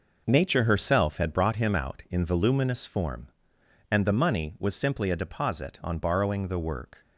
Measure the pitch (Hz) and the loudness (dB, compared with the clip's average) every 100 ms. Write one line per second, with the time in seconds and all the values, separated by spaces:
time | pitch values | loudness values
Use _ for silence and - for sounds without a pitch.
0 | _ _ - 135 185 131 113 104 - 135 | _ _ 2 2 4 2 4 2 4 4
1 | 76 - 82 76 98 110 110 92 67 - | 2 0 -2 2 0 0 0 0 -2 -10
2 | - 90 85 87 107 135 131 120 - 104 | -6 -2 0 2 2 2 0 -2 -4 -4
3 | 80 60 - _ _ _ _ _ _ 104 | -4 -6 -14 _ _ _ _ _ _ 0
4 | 98 104 170 104 78 - 101 - 143 135 | 2 2 2 0 -4 -4 -4 0 -2 0
5 | 98 85 90 - 143 78 69 - 82 85 | -2 -2 -4 -4 -6 -6 -10 -8 -6 -4
6 | 85 90 101 98 92 90 80 65 - - | 0 0 0 -2 -2 -2 -2 -6 -8 -20
7 | _ | _